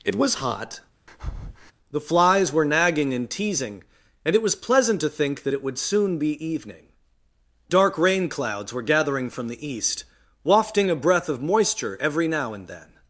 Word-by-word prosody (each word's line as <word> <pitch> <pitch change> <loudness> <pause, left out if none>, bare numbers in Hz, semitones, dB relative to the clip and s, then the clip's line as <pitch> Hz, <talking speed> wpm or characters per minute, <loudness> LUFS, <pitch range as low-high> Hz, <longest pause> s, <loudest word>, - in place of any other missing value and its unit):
It - - -1
was - - +2
hot, - - -6 1.1
the 150 - -2
flies 175 +4 +4
were 160 +1 +3
nagging 150 -2 +2
and 125 -1 -4
teasing, 135 - -4 0.4
and 160 - 0
it 220 - +5
was 205 -3 +1
pleasant 235 -7 +2
to 150 - 0
think 145 -2 -3
that 135 - -2
it 140 0 -3
would 135 -1 -4
soon 200 -3 +1
be 150 0 -3
evening. 105 - -8 0.8
Dark 185 +1 +4
rain 185 +1 +3
clouds 105 -8 -5
were 125 0 -6
gathering 140 -2 +1
from 120 0 -8
the 120 +6 -10
east, 125 -7 -2 0.4
wafting 205 +2 +3
a 170 - +1
breath 175 +4 +2
of 140 -4 -4
moisture 210 - +1
every 160 +2 0
now 150 -8 -2
and 95 -3 -15
then. - - -18
155 Hz, 175 wpm, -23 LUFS, 135-185 Hz, 1.1 s, it